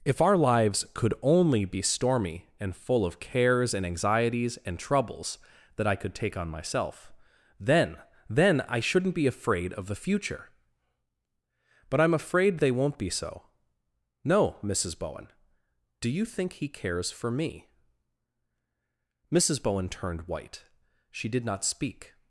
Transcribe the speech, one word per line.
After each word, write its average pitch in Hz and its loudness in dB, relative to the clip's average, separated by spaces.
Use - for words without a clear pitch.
If 135 0
our 185 6
lives 120 4
could 113 0
only 147 4
be 92 -6
stormy 104 0
and 98 -6
full 120 0
of 85 -6
cares 123 2
and 95 -2
anxieties 117 0
and 87 -8
troubles 120 -2
that 107 -2
I 101 2
could 95 -8
take 107 -4
on 85 -6
myself, 80 -6
then, 113 2
then 151 4
I 120 -2
shouldn't 185 0
be 160 2
afraid 92 0
of 95 -8
the 101 -6
future! - -4
But 135 2
I'm 165 4
afraid 180 2
they 143 4
won't 135 0
be 92 -4
so, - -8
no, 160 2
Missus 98 -4
Bowen, - -12
do 120 -4
you 180 -2
think 185 -6
he 143 -8
cares 87 -4
for - -8
me?" 120 -6
Missus 156 2
Bowen 98 0
turned 82 -8
white; - -10
she - -8
did 120 -4
not 101 -4
speak. - -6